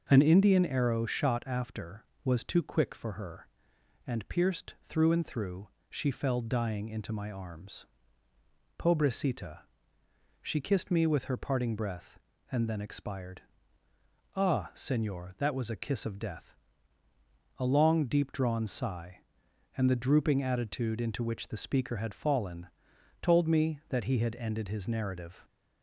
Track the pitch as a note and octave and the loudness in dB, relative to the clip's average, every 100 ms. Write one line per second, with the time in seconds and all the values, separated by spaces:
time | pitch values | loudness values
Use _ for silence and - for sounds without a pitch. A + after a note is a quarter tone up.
0 | - C3+ D3+ F3+ G3 F#3 F3+ C3 B2 A#2 | 8 8 10 8 8 4 2 2 2 0
1 | A2+ - C#3 A#2+ - B2+ B2 - E2+ G2 | -2 0 0 -2 -2 -4 -4 -8 -10 -12
2 | _ _ C3 B2 - F3 E3+ - C3+ - | _ _ 0 0 2 0 2 -2 -2 -4
3 | A2+ F2 F#2 E2 - _ _ _ _ _ | -8 -6 -10 -10 -18 _ _ _ _ _
4 | - A#2 - F3 F3+ F3 - - - D#3+ | -6 -6 -2 0 0 -2 -12 -20 -6 2
5 | D#3+ E3+ D#3+ B2 F#2+ F2+ G2+ _ _ - | 2 2 -2 -4 -4 -6 -12 _ _ -4
6 | C#3+ - C#3 B2 A2+ A#2+ A#2 G#2+ A2 A2 | -2 0 -2 -2 0 -2 0 -2 -4 -6
7 | A2 G#2+ G#2 G2 F#2 D#2+ G2+ - - _ | -4 -6 -6 -8 -10 -12 -12 -14 -14 _
8 | _ _ _ _ _ _ _ - E3+ E3 | _ _ _ _ _ _ _ -2 0 4
9 | C#3+ - C#3+ A#2+ E2+ D2+ _ _ _ _ | 2 2 -2 -2 -8 -12 _ _ _ _
10 | _ _ _ _ - D3+ - G3 - E3+ | _ _ _ _ -6 -6 0 -2 2 2
11 | E3 D3 - B2+ - C3 A#2+ A2 G#2 F2+ | 2 2 0 -6 -2 -2 0 -2 -4 -6
12 | - - _ _ _ B2 A2+ G#2+ G#2 - | -12 -20 _ _ _ -2 0 -2 -6 -8
13 | G#2+ G2 F#2 F#2 _ _ _ _ _ _ | -6 -6 -8 -14 _ _ _ _ _ _
14 | _ _ _ F#3+ G3 A#2+ E2 - - A#2+ | _ _ _ 0 2 2 -2 -10 -2 0
15 | A2 F2+ F2+ - C#3+ C3 A#2 A2 - C3+ | 0 -4 -8 -4 -2 -2 -4 -4 -2 -2
16 | A2+ G2 G#2 E2 - _ _ _ _ _ | -2 -6 -8 -8 -16 _ _ _ _ _
17 | _ _ _ _ _ - B2+ C#3+ D#3+ E3 | _ _ _ _ _ -4 2 4 6 4
18 | C3 D3 C#3 - B2 A2+ A2 - A2+ F2 | 2 0 0 0 0 0 0 -2 -2 -4
19 | F2 F2 _ _ _ _ _ - C3 B2 | -10 -18 _ _ _ _ _ 0 2 4
20 | B2 D3+ D3+ C#3 C3 B2 A2+ - A2+ A2+ | 4 4 4 2 2 0 -2 -2 -2 0
21 | A#2 G#2+ A#2 A#2 - A2 - C3+ B2+ G#2+ | -2 -2 -2 -4 -6 -8 0 0 0 -4
22 | A2 - D3+ C3+ G2 F2 F2 _ _ _ | -4 -4 0 0 0 -8 -12 _ _ _
23 | _ _ - E3+ D#3+ D#3+ D#3+ D3+ _ B2+ | _ _ 4 4 4 2 2 -4 _ -4
24 | G#2 B2+ A#2 A2 A#2 A2 G2 G#2+ F#2+ A2+ | 0 0 0 -2 -4 -4 -4 -4 -2 -4
25 | G2+ F2+ F2 - - _ _ _ | -4 -6 -10 -14 -20 _ _ _